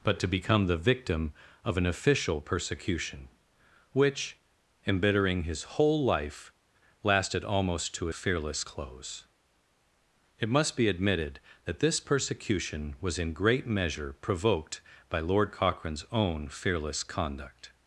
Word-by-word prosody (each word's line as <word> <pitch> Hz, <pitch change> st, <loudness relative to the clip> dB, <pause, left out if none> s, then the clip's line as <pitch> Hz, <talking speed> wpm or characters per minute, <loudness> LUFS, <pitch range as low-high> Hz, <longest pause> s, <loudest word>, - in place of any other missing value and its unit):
but -, -, +2 dB
to 100 Hz, -, +1 dB
become 95 Hz, +2 st, +3 dB
the 90 Hz, -1 st, +2 dB
victim 80 Hz, -7 st, +1 dB, 0.3 s
of -, -, -2 dB
an 90 Hz, -, +3 dB
official 110 Hz, -, +2 dB
persecution, 70 Hz, -1 st, -4 dB, 0.7 s
which, 140 Hz, +1 st, +2 dB, 0.5 s
embittering 95 Hz, -2 st, +3 dB
his 80 Hz, -1 st, -5 dB
whole 150 Hz, 0 st, +3 dB
life, 75 Hz, -, -1 dB, 0.5 s
lasted 100 Hz, -2 st, +3 dB
almost 95 Hz, -5 st, 0 dB
to 85 Hz, -, -3 dB
fearless 80 Hz, -3 st, -2 dB
close. 65 Hz, -2 st, -10 dB, 1.1 s
It 115 Hz, -, 0 dB
must 150 Hz, +5 st, +3 dB
be 120 Hz, -4 st, +4 dB
admitted 90 Hz, -6 st, 0 dB, 0.2 s
that -, -, -6 dB
this 155 Hz, +1 st, +4 dB
persecution 80 Hz, -, -1 dB
was 90 Hz, -2 st, -2 dB
in 80 Hz, -2 st, -3 dB
great 115 Hz, -, +3 dB
measure 80 Hz, -, -2 dB
provoked -, -, 0 dB, 0.3 s
by -, -, 0 dB
Lord 100 Hz, +5 st, +2 dB
Cochrane's 85 Hz, -4 st, -1 dB
own 85 Hz, -10 st, 0 dB
fearless 75 Hz, 0 st, -2 dB
conduct. 70 Hz, -1 st, -7 dB
95 Hz, 125 wpm, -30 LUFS, 80-110 Hz, 1.1 s, be